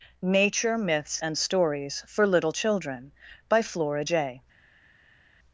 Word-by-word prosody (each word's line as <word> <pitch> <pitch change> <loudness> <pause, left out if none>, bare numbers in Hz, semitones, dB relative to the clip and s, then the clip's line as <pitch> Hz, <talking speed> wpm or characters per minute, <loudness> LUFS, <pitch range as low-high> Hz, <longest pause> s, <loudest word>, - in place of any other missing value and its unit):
NATURE 200 +4 +3
MYTHS 155 -9 -1
AND 160 -1 -4
STORIES 150 -6 0
FOR 210 -1 +2
LITTLE 170 -5 +2
CHILDREN 145 - -3 0.4
BY 220 +1 +5
FLORA 150 -7 -3
J. 145 -5 -2
160 Hz, 110 wpm, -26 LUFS, 145-195 Hz, 0.4 s, BY